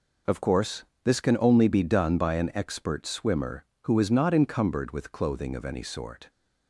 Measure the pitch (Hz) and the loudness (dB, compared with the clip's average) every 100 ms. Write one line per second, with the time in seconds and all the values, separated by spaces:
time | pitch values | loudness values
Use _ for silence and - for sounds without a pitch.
0 | _ _ - 95 - 92 107 - - _ | _ _ -4 -2 2 2 0 -8 -16 _
1 | 120 127 131 120 120 120 113 107 82 101 | -2 0 2 2 6 6 6 4 2 2
2 | 82 85 85 82 85 101 - - - 73 | 2 0 0 0 -2 -4 -8 -8 -6 -6
3 | - - 113 82 62 67 _ _ - 110 | -8 -6 -2 -2 -4 -10 _ _ 0 2
4 | 101 120 165 165 147 - 101 76 65 73 | 4 2 4 2 2 0 -2 -2 -6 -8
5 | - - 78 67 69 64 67 64 60 - | -10 -6 -4 -4 -6 -6 -8 -10 -10 -12
6 | 58 - - _ _ _ | -12 -16 -20 _ _ _